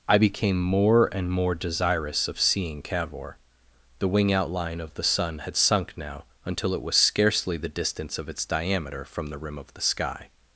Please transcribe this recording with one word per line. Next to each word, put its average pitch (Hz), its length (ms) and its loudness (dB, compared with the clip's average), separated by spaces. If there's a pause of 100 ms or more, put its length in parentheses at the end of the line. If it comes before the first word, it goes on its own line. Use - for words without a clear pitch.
I 104 100 8
became 101 420 4
more 101 480 6
and 90 240 -2
more 90 240 2
desirous 82 720 -2
of - 120 -8
seeing 80 420 -2
Cavor. 76 560 -6 (640)
The 98 80 0
wing 101 260 4
outline 85 480 -2
of 80 140 -10
the 87 80 -6
sun 82 360 -2
had - 160 -8
sunk - 400 2
now, 73 300 -10 (180)
until 92 300 -2
it 80 80 -4
was - 140 -4
scarcely 104 640 2
the 78 120 -4
distance 80 480 -6
of 76 100 -8
its 78 180 -8
diameter 78 600 -4
from 80 220 -6
the 73 100 -8
rim 76 200 -8
of 69 160 -14
the - 80 -12
sky. - 480 -4 (260)